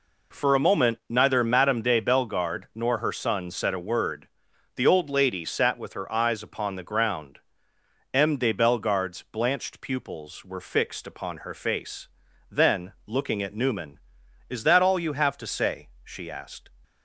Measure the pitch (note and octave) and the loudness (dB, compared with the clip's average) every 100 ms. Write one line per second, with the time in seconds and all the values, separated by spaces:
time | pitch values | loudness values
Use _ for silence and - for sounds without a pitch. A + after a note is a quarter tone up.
0 | _ _ _ - C#3+ C3+ D#3 G3 B2 A2+ | _ _ _ -2 2 4 4 4 4 2
1 | _ A#2+ C3+ B2+ A#2 B2 C#3 B2 A2+ A#2+ | _ 2 4 4 4 4 4 0 0 0
2 | G#2+ C3 A#2+ G2 E2+ F#2 - A2+ A#2 A#2 | 2 0 0 -2 -2 -4 -10 -4 -2 0
3 | G#2+ - B2 G2+ F2+ - G2+ F#2 F2+ A#2 | -2 -2 -2 -2 -4 -4 -2 -2 -2 0
4 | F2+ D2 - _ _ _ _ - B2+ F#3 | 0 -4 -14 _ _ _ _ 2 4 4
5 | D3 C#3 C#3 F#2+ D#2+ - B2 A#2+ G#2+ G#2+ | 2 2 2 0 -6 0 0 0 -8 -8
6 | F#2+ A2 A#2 A2 G#2 - G#2 F#2+ F2 G#2+ | -4 0 0 -2 -8 -6 -4 -4 -2 0
7 | A2+ E2+ D2 - _ _ _ _ _ _ | 0 -2 -8 -20 _ _ _ _ _ _
8 | _ C3 D#3 C#3 A#2+ G2 A#2 B2 A2 G2+ | _ 2 2 2 0 4 4 4 2 0
9 | F#2 F2 - A2 A#2+ C3+ - - - C3 | 0 -8 -10 -2 0 0 -6 -12 -6 -6
10 | - E2+ D#2 - F#2+ F#2 - C#3+ A#2 - | -4 -10 -10 -14 -10 -10 -2 0 0 -4
11 | - - F#2 E2 F2+ F2 A#2 G2+ - - | -12 -8 -6 -6 -10 -6 -4 -4 -6 -12
12 | - _ _ _ _ G#2+ D#3 G2 F2 - | -14 _ _ _ _ 2 2 2 -4 -16
13 | - A#2 - G#2+ G2 G#2+ C3 G2+ D#2 C#2+ | -4 -4 -2 -2 -2 0 0 0 -6 -14
14 | - - - - - A#2 B2+ F3+ F#3 F#3 | -20 -20 -20 -20 -10 -2 4 4 4 2
15 | E3 C3+ C#3+ - A2 - A2 D2 - - | -2 0 0 0 -8 0 0 -2 -12 -20
16 | - - E2 C#2+ C#2 - - - _ _ | -16 -10 -8 -10 -12 -16 -18 -20 _ _